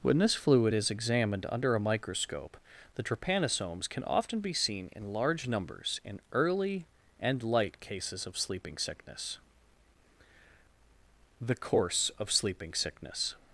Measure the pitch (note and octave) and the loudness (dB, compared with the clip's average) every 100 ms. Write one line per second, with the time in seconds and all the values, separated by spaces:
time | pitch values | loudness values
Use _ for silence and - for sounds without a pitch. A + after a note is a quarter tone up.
0 | B2+ C#3+ A3 - - C3 A2+ A2 G2+ G#2 | 4 4 4 4 6 8 8 4 0 -2
1 | A#2 A#2+ A2 G2+ - A#2 C3 A2 G#2+ A2 | 0 2 2 0 -2 -2 2 2 2 0
2 | - F2+ - D2 D#2 - - - - - | -2 -4 -4 -6 -8 -16 -20 -20 -12 -8
3 | - A#2 - F#3+ C#3 - F#2 F2 - - | -4 -2 0 0 2 0 -2 -4 -6 -6
4 | - - - A3+ G3+ - - G2 F2+ - | 2 0 2 -4 -2 -2 -2 -2 -8 -10
5 | G2+ G#2 C3+ E3 B2+ A2+ F2+ - - - | -6 0 0 0 0 -2 -2 -6 -6 -6
6 | - G2 _ B2 E3 F#3+ G3 G3 E3 _ | -8 -12 _ 0 2 2 0 -4 -8 _
7 | _ - A#2 C3 A2+ A#2 G2+ - - G2 | _ -4 -2 0 2 2 2 -4 -10 -8
8 | - F#2+ - - - F#2 - D#2 - - | -6 -8 -8 -6 -4 -4 -6 -6 -6 -8
9 | - - - - - _ _ _ _ _ | -14 -12 -10 -10 -16 _ _ _ _ _
10 | _ _ - - - - - _ - _ | _ _ -20 -20 -20 -20 -20 _ -20 _
11 | - _ - _ A#2 B2 - A#2+ F2+ - | -20 _ -20 _ -2 -2 4 4 4 0
12 | - - G#2 - G#2 F2+ F2 - - - | -2 -4 0 2 0 -2 -6 -2 -4 -4
13 | - - - - - | -12 -4 -4 -6 -20